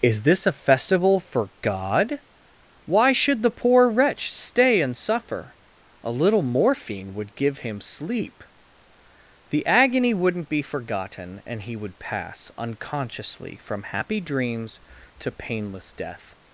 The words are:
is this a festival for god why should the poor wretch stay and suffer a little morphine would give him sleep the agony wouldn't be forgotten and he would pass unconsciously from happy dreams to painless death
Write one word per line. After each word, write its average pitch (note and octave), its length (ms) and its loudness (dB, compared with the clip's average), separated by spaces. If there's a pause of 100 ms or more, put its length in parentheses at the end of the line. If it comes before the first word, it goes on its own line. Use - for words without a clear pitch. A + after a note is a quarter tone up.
is A2 220 2
this E3+ 240 4
a F#3 40 4
festival F#3 680 4
for A2+ 300 -2 (120)
god A2+ 580 0 (680)
why A3+ 280 4
should B3 300 2
the A#3 80 4
poor B3 380 6
wretch B3 420 0
stay A#3+ 500 2
and B2 160 -2
suffer - 560 -4 (500)
a - 80 -4
little F3 300 4
morphine A#2+ 720 0
would G#2+ 220 -8
give C#3 240 0
him G#2+ 200 -6
sleep - 640 -6 (1080)
the D3+ 140 0
agony B3 480 4
wouldn't F3+ 360 0
be D3+ 140 -2
forgotten G2+ 800 -6
and A2 200 -8
he A#2 120 -8
would G#2 240 -10
pass - 580 -10
unconsciously A2+ 1040 -8
from G2+ 200 -6
happy G#3 380 -4
dreams B2 600 -4 (380)
to B2 140 -6
painless G#2 600 -8
death - 440 -12 (180)